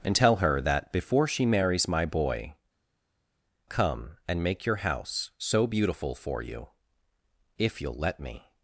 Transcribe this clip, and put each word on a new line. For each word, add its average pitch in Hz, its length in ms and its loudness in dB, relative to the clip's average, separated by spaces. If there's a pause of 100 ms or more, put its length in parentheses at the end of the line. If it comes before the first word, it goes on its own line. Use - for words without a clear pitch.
And 98 140 0
tell 117 200 6
her 76 260 2
that 71 300 -2
before 131 360 0
she 131 180 -2
marries 95 420 2
my 82 180 0
boy, 73 480 -2 (1120)
Come 76 540 -2 (100)
and 85 140 0
make 90 240 0
your 110 100 0
house - 640 -4
so 113 280 2
beautiful 104 480 0
for 60 280 -6
you, 58 260 -10 (920)
if 110 220 0
you'll 64 180 -6
let 85 220 -2
me! 64 240 -10 (200)